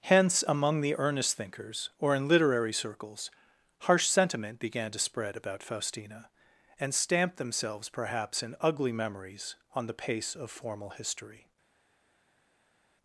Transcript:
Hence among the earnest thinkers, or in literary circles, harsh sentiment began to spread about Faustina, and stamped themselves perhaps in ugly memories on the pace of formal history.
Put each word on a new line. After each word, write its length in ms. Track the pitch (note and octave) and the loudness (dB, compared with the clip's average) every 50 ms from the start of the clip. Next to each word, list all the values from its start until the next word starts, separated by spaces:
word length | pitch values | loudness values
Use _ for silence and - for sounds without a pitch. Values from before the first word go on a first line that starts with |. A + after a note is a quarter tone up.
Hence 420 | - - F#3+ F#3+ F#3+ F3+ - - - | 6 8 8 8 8 6 2 2 2
among 340 | - D3 D3 C#3+ D3 D#3 D3+ | 2 2 2 4 2 2 2
the 140 | C#3+ C#3+ D3 | 0 0 0
earnest 400 | - C3+ D3 C#3+ C3+ B2 - - | 0 0 0 0 0 0 -2 -2
thinkers, 520 | - G#2+ F#2 - - G#2 A2 A2 - - - _ _ | -2 -6 -8 -8 -12 -12 -10 -8 -8 -10 -10 _ _
or 160 | D3+ C#3+ C#3 | 2 2 2
in 120 | C3+ C3+ | 2 4
literary 460 | C#3+ E3+ E3+ D#3+ C#3+ B2+ A#2+ A#2 A2 G#2+ | 6 6 6 6 6 4 2 0 0 -2
circles, 560 | - - A2+ G#2 _ - G#2+ G#2+ - - - _ _ _ _ _ _ _ _ _ _ | -4 -4 -6 -10 _ -14 -14 -10 -12 -12 -12 _ _ _ _ _ _ _ _ _ _
harsh 260 | - - F3+ E3+ - | 4 6 6 6 6
sentiment 520 | - - G3 F#3 E3+ - A#2+ G#2 G#2 A#2+ - | 6 6 6 4 4 0 -6 -6 -10 -8 -6
began 320 | - A2 - A#2+ A2+ A2 | -6 -4 -2 -2 -4 -4
to 80 | G#2+ G#2 | -2 -2
spread 380 | - - - A#2+ A2+ G2+ G2 | -4 -2 -2 -4 -6 -4 -6
about 260 | G#2 - G#2 F#2+ G2 - | -8 -8 -8 -8 -8 -8
Faustina, 680 | - A2+ G#2+ G2+ - - A2+ G#2+ G#2 G#2+ A2+ A2+ - _ _ _ _ _ _ _ _ - - | -8 -6 -4 -4 -6 -6 -8 -12 -14 -16 -18 -20 -20 _ _ _ _ _ _ _ _ -6 -6
and 140 | C#3 C#3 C3+ | -4 -2 0
stamped 440 | - - - F3+ F3 F3+ F3 F3+ | 0 2 2 4 4 4 2 0
themselves 520 | - C3+ A#2+ A#2 - - G#2+ G#2+ G#2 G#2+ - | -6 -6 -4 -4 -4 -4 -4 -6 -8 -12 -10
perhaps 520 | - - A#2 G2+ A#2+ A#2 G#2+ - - - | -6 -6 -4 -4 -4 -4 -4 -4 -4 -6
in 140 | B2 A2+ - - | -6 -6 -6 0
ugly 300 | - D#3+ D#3 C#3 C#3 B2+ | 2 2 2 2 -2 -2
memories 640 | A2+ A2+ A2 G#2+ G2 F#2+ F#2+ F#2 G2+ G2+ - - - _ _ _ - | 0 -2 -4 -4 -4 -8 -12 -14 -14 -12 -12 -14 -14 _ _ _ -6
on 120 | C3 A#2+ | -6 -4
the 80 | A2+ - | -4 -8
pace 420 | - - - A#2+ A2 A2+ - - | -6 -4 -2 -2 -2 -2 -6 -8
of 140 | E3 C3+ A2 | -10 -12 -12
formal 400 | - - - A2+ G#2 G2+ G2+ G2 | -12 -10 -8 -8 -8 -8 -10 -12
history. 600 | - - G#2+ - - - G#2+ G#2+ G#2+ A2 _ _ _ _ _ _ _ _ _ _ _ _ _ _ _ _ _ _ _ _ _ _ _ _ _ _ _ _ _ _ _ _ | -12 -8 -6 -6 -6 -6 -10 -16 -18 -20 _ _ _ _ _ _ _ _ _ _ _ _ _ _ _ _ _ _ _ _ _ _ _ _ _ _ _ _ _ _ _ _